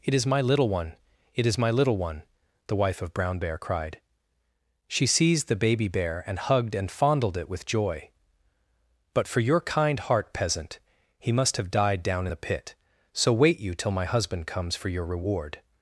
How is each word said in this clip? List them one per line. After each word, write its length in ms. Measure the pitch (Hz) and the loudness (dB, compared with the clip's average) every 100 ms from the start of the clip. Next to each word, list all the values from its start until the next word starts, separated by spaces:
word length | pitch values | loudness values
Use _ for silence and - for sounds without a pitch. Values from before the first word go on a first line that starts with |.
"It 100 | - | 2
is 120 | 139 | 0
my 160 | 123 139 | 2 2
little 280 | 123 143 120 | 4 4 4
one! 240 | 92 80 - _ _ _ | 0 -4 -10 _ _ _
It 100 | - | 0
is 120 | 117 107 | 0 2
my 100 | 117 | 2
little 280 | 117 135 101 | 2 2 0
one!" 260 | 85 78 - _ _ _ | -4 -6 -14 _ _ _
the 100 | - | -4
wife 280 | 101 98 92 | 0 0 0
of 100 | 87 | -6
Brown 240 | - 90 92 | -2 -2 -2
Bear 220 | 87 80 | -4 -6
cried. 400 | - 85 80 - _ _ _ _ _ _ _ _ _ | -4 -4 -4 -12 _ _ _ _ _ _ _ _ _
She 180 | - | -2
seized 420 | 131 - 165 165 - | 0 4 4 2 0
the 80 | |
baby 320 | 101 113 113 104 | 0 2 2 0
bear 360 | 95 85 82 | -2 -2 -4
and 140 | - 95 | -6 -6
hugged 360 | - 135 117 | 2 2 2
and 160 | 104 98 | -4 -6
fondled 480 | - 143 151 117 87 | 0 2 4 0 -2
it 120 | 78 | -6
with 160 | 90 | -8
joy. 440 | - 113 101 78 - _ _ _ _ _ _ _ _ _ _ | -2 0 0 -4 -10 _ _ _ _ _ _ _ _ _ _
"But 140 | - 113 | -2 0
for 140 | 127 | 0
your 200 | 117 165 | 4 2
kind 380 | - - 151 131 | 2 2 2 0
heart, 340 | - 117 - | 0 0 0
Peasant, 460 | - 90 85 78 - _ _ _ _ | -4 -2 -2 -6 -14 _ _ _ _
he 140 | - | 0
must 240 | 117 131 - | 0 0 -2
have 140 | 92 | -2
died 300 | 110 104 98 | 2 2 0
down 260 | 92 92 92 | -2 -2 -2
the 60 | 78 | -6
pit; 380 | - 76 - - _ _ _ | -2 -4 -4 -20 _ _ _
so 220 | - 131 | 0 2
wait 260 | 113 156 170 | 6 4 2
you 140 | 101 | -4
till 160 | 87 107 | -2 -2
my 160 | 95 87 | 0 0
husband 400 | 120 101 90 82 | 0 -2 -6 -6
comes 280 | - 87 | -6 -4
for 140 | - 98 | -6 -4
your 160 | 90 | -4
reward." 560 | 85 87 92 95 76 - _ _ | -4 -4 -2 -2 -4 -14 _ _